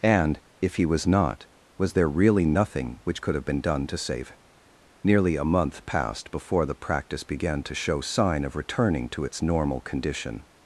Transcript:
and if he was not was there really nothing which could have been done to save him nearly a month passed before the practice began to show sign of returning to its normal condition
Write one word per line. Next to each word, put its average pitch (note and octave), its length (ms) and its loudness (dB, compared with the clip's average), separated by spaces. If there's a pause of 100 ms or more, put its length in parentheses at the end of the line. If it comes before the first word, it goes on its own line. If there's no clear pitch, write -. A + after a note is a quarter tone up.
and F2+ 380 4 (220)
if F#2 140 0
he F#2 100 2
was D#2+ 200 0
not F2 420 2 (300)
was F#2+ 160 -2
there E2+ 160 4
really F#2+ 360 4
nothing D2+ 580 0
which - 180 -4
could F2 140 -2
have C#2 100 -4
been C#2+ 160 -2
done C#2+ 260 -2
to F2 100 -6
save B1+ 320 -6
him - 80 -20 (680)
nearly F#2+ 320 4
a D2 100 -2
month E2 400 0
passed A#1 440 -4
before E2 360 0
the C#2+ 100 -4
practice - 480 -6
began D2 400 -4
to - 100 -10
show D2 280 -2
sign E2 420 0
of C#2 120 -6
returning D2+ 540 0
to - 140 -6
its - 180 -6
normal D2+ 400 0
condition C2+ 600 -6 (220)